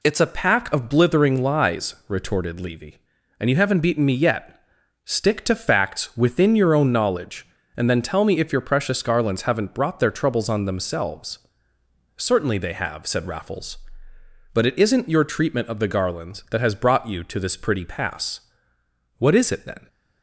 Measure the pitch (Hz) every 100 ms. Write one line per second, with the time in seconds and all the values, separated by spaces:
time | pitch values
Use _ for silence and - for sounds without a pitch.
0 | 151 147 160 - 185 233 240 147 117 143
1 | 170 156 143 131 131 151 107 87 - -
2 | _ 95 - 98 87 85 90 80 76 _
3 | _ _ _ _ 117 135 202 190 170 151
4 | 143 127 160 - - _ _ _ _ _
5 | - - 196 220 - 214 - 104 98 -
6 | - - 120 - 196 226 180 151 135 120
7 | 107 87 92 - - _ _ - 120 123
8 | - 190 214 160 156 135 - 143 - 127
9 | - 117 113 92 - 110 101 - 147 -
10 | 113 - 139 120 107 104 98 92 - 160
11 | 95 78 - - _ _ _ _ _ _
12 | _ - - 240 147 101 87 82 85 78
13 | - 90 82 80 - 87 - - - -
14 | - - - - - 113 117 - 208 254
15 | - 160 151 - 160 120 113 104 107 104
16 | 92 87 82 98 - 113 120 98 123 131
17 | 117 92 - 110 92 - - 95 85 -
18 | 110 - - - _ _ _ _ _ _
19 | _ _ 127 202 247 - - - - _
20 | _ _